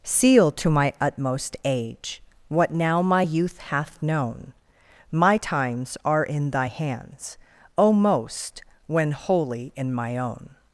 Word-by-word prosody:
Seal 250 -11 +6
to 170 - -1
my 145 -3 +3
utmost 135 -1 -3
age 125 -4 -4 0.2
What 170 +3 +2
now 165 +1 +1
my 185 0 +4
youth 175 0 -1
hath 145 +1 -4
known: 140 -5 -3 0.6
'My 180 +6 +5
times 130 - -3
are 155 +1 +3
in 145 0 -3
Thy 130 -2 0
hands,' 130 -1 -8 0.4
O 210 +2 +7
most! 205 - 0 0.3
When 155 -1 +1
wholly 135 - -2
in 130 -1 -4
my 120 0 -4
own. 125 -3 -7
150 Hz, 135 wpm, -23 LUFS, 130-170 Hz, 0.6 s, O